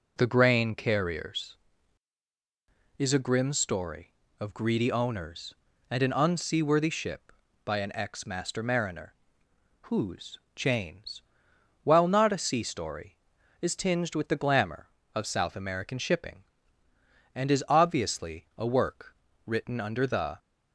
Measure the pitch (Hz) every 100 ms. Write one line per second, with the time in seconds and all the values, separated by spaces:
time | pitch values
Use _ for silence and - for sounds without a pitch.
0 | _ - 123 123 123 120 113 107 120 104
1 | 90 78 78 - - - _ _ _ _
2 | _ _ _ _ _ _ _ _ _ -
3 | 139 139 127 127 131 143 - 101 87 80
4 | - _ _ _ 104 - 110 113 120 117
5 | 123 107 78 80 - - _ _ _ 123
6 | 131 127 160 175 - 160 147 151 156 -
7 | 95 - _ _ _ _ - 104 101 -
8 | 101 - - 92 - 113 117 123 101 82
9 | 80 _ _ _ _ _ _ _ - 226
10 | 104 - - - _ - 143 120 92 92
11 | - - _ _ _ _ _ _ 139 165
12 | 175 208 220 196 - 123 101 - 80 76
13 | 98 _ _ _ _ _ 175 - 185 170
14 | 170 156 147 151 143 135 95 - - _
15 | _ 110 104 107 87 98 95 92 95 127
16 | - 175 - 95 _ _ _ _ _ _
17 | _ _ _ 123 135 139 - 151 170 147
18 | 98 - 85 80 _ - 117 127 95 _
19 | - _ _ _ - 113 - 120 107 110
20 | 131 113 76 - _ _ _